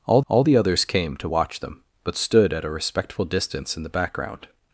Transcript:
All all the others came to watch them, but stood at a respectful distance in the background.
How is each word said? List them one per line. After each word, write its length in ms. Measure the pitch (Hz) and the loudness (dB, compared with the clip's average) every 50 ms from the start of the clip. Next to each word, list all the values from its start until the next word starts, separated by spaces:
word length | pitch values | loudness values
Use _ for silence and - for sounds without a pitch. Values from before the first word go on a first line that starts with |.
| _ | _
All 160 | - 107 135 139 | 4 4 4 4
all 160 | _ 98 120 | _ 2 4
the 140 | 135 156 139 | 6 6 6
others 280 | 117 101 95 87 85 - | 6 4 4 2 0 -2
came 320 | - - 95 87 78 67 | 0 0 -2 -2 -2 -6
to 120 | - - | -8 -6
watch 340 | 80 78 82 82 - - - | -2 -2 -2 -2 -2 -6 -12
them, 220 | - - - - _ _ _ _ _ | -12 -12 -12 -18 _ _ _ _ _
but 120 | - - | -8 -6
stood 360 | - - - - 113 104 90 | -6 -4 4 6 6 6 6
at 120 | 80 80 78 | 0 -4 -4
a 60 | 78 | -6
respectful 540 | 78 78 - - - 92 - - - - 98 | -6 -6 -6 -4 -4 -4 -6 -4 -6 -6 -4
distance 520 | 80 92 92 - - - 71 - - - | -2 -2 -4 -4 -4 -8 -10 -8 -8 -8
in 60 | 82 | -8
the 60 | 80 76 | -8 -4
background. 600 | - 90 90 85 - - 65 - - - - _ _ _ _ _ | -2 -4 -4 -2 -4 -8 -8 -8 -10 -14 -16 _ _ _ _ _